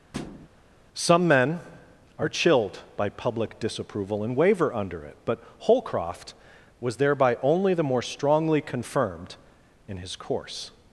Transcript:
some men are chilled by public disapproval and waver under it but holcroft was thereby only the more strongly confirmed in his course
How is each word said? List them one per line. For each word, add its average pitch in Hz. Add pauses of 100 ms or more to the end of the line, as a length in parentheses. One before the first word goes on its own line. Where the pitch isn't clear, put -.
(920)
some 170
men 147 (580)
are 117
chilled 127 (160)
by 104
public 110
disapproval 104
and 120
waver 165
under 90
it 73
but 117 (160)
holcroft 101 (460)
was 120
thereby 139
only 180
the 165
more 127
strongly 151
confirmed 110 (500)
in 98
his 90
course - (220)